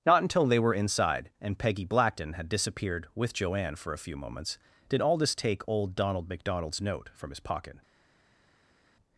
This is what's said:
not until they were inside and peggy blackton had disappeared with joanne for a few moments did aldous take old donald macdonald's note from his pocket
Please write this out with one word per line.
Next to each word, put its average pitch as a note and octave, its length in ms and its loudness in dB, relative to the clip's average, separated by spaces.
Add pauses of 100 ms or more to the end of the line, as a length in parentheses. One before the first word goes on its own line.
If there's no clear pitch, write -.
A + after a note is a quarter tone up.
not E3 180 8
until F3 240 4
they A#2+ 100 6
were A#2 160 4
inside F#2+ 560 2 (100)
and G2+ 200 -4
peggy G#2 260 0
blackton G#2 480 2
had E2+ 160 -8
disappeared F#2+ 640 -2
with A#2 200 -2
joanne F2+ 420 -2
for - 160 -8
a - 60 -6
few D#2+ 180 -10
moments C2+ 420 -8 (300)
did C3+ 140 2
aldous D3+ 340 2
take G#2+ 320 -2
old G#2 260 -2
donald F#2+ 360 -2
macdonald's F2 500 -4
note G2+ 340 -4
from - 160 -12
his C#2+ 100 -12
pocket - 360 -8 (1400)